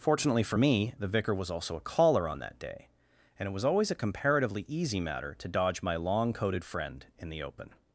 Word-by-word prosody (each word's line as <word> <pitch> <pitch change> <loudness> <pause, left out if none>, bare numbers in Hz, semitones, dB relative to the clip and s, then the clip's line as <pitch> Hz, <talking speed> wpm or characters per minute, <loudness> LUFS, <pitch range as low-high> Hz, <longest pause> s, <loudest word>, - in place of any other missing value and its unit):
Fortunately 150 -6 +3
for 105 -1 -1
me, 120 -1 +4
the 100 - -4
vicar 110 +2 +1
was 95 -2 -4
also 85 -1 -4
a 80 - -10
caller 155 - +5
on 75 -2 -5
that - - -11
day; - - -12 0.5
and 95 - -4
it 100 - -5
was 95 - -5
always 210 +1 +4
a - - +1
comparatively 125 - +1
easy 150 - -2
matter 80 -3 -5
to - - -10
dodge 90 0 0
my 85 -3 -1
long 105 +8 0
coated 95 -6 -2
friend - - -7
in 85 - -11
the 80 -1 -7
open. 70 0 -11
100 Hz, 220 wpm, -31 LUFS, 90-130 Hz, 0.5 s, caller